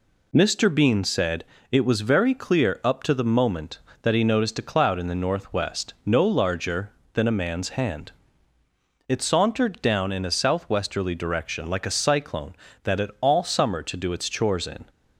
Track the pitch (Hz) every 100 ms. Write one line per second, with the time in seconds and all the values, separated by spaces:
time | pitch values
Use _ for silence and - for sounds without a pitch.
0 | _ _ _ 139 208 - 214 147 143 104
1 | 95 - 85 82 - - _ 135 120 110
2 | 107 151 247 262 - 175 110 87 120 -
3 | - 131 117 117 123 85 76 - - -
4 | 117 113 113 110 110 - - 156 127 90
5 | 87 90 92 98 - - 80 - - -
6 | 101 120 202 170 92 87 90 87 104 _
7 | _ - 113 107 85 85 92 - 120 78
8 | 85 - _ _ _ _ _ _ _ _
9 | - 131 - 165 214 220 240 170 120 104
10 | 95 95 92 - 131 165 - 104 101 101
11 | 92 85 85 82 - - 78 92 98 -
12 | - 147 - 80 71 - - - - 95
13 | 101 - 131 160 175 - 135 82 78 95
14 | 87 87 - - 110 92 80 - - _
15 | _